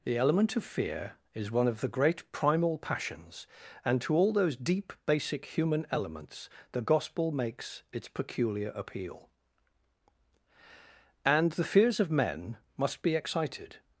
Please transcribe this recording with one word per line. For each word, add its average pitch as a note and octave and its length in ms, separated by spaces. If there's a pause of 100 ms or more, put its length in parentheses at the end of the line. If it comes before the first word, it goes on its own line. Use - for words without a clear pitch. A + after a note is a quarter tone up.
The A#2+ 140
element D#3+ 380
of G#3+ 80
fear D#2+ 500 (200)
is G#2+ 180
one A#2+ 160
of A2+ 140
the C3 60
great C#3+ 440
primal D#3+ 460
passions, - 680 (400)
and B2+ 160
to D3+ 140
all G3 180
those F#3 220
deep E3 380 (120)
basic D3+ 400
human D#3 460
elements D#2+ 580 (220)
the B2 100
gospel D#3 500
makes B2+ 520 (100)
its A#2 140
peculiar G#2+ 600
appeal. - 600 (1900)
And D#3 280
the E3+ 120
fears G#3+ 360
of F3+ 100
men G#2+ 480 (200)
must - 260
be D#3+ 120
excited. D#3 600 (240)